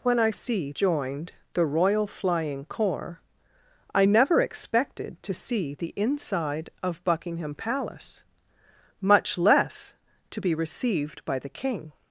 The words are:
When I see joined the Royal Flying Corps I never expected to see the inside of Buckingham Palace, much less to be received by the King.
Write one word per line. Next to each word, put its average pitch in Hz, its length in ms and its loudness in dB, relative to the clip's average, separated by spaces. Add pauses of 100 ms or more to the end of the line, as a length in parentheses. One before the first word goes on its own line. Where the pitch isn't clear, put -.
When 247 140 2
I 220 140 2
see 180 420 -2
joined 151 600 0 (180)
the 170 140 2
Royal 190 420 2
Flying 160 560 -2
Corps 170 560 -2 (760)
I 196 120 6
never 226 360 6
expected - 840 -2
to 185 100 -4
see 170 400 -2
the 160 220 -6
inside 170 760 -2 (140)
of 180 200 -4
Buckingham 165 520 -2
Palace, - 680 -8 (760)
much 196 380 4
less 175 560 2 (360)
to - 100 -6
be 170 140 0
received 160 720 -2
by 135 140 -2
the 139 100 -10
King. 208 440 -6 (160)